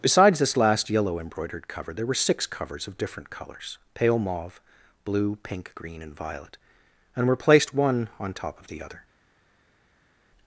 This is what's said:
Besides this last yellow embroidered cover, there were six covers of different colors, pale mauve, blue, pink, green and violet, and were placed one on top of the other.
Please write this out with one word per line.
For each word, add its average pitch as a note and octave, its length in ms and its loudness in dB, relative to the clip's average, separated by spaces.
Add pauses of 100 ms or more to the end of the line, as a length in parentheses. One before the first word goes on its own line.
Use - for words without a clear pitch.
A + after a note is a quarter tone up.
Besides F#3 380 6
this - 180 2
last A2 320 4
yellow G2+ 300 0
embroidered E2 480 -8
cover, - 260 -10
there A2 140 -4
were C3 80 -2
six - 320 0
covers - 400 -8
of G2+ 100 -12
different E2+ 320 -6
colors, - 480 -14 (160)
pale A#2 240 4
mauve, F2+ 420 -4 (460)
blue, G#2 380 0
pink, F#2 320 -10
green E2 280 -12
and D#2 120 -14
violet, D#2 420 -10 (600)
and B2 100 2
were B2+ 80 4
placed D3+ 400 6
one B2+ 340 2 (120)
on G2 120 -6
top - 280 -8
of - 80 -20
the D#2 120 -12
other. D2 200 -14 (1500)